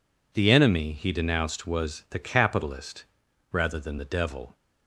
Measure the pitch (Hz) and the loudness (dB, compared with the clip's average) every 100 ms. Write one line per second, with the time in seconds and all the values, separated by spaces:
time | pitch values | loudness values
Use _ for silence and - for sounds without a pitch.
0 | _ _ _ - 101 135 139 85 78 76 | _ _ _ 0 6 8 6 4 -2 -4
1 | 95 87 82 82 80 - - 85 80 - | -4 -2 0 0 -2 -6 -4 -4 -4 -8
2 | _ 92 - 127 110 101 76 67 - - | _ -12 0 2 2 0 -4 -10 -14 -18
3 | - _ _ _ _ 90 82 82 76 71 | -20 _ _ _ _ -2 -2 -4 -6 -8
4 | 69 90 82 67 60 _ _ _ | -6 -4 -4 -6 -14 _ _ _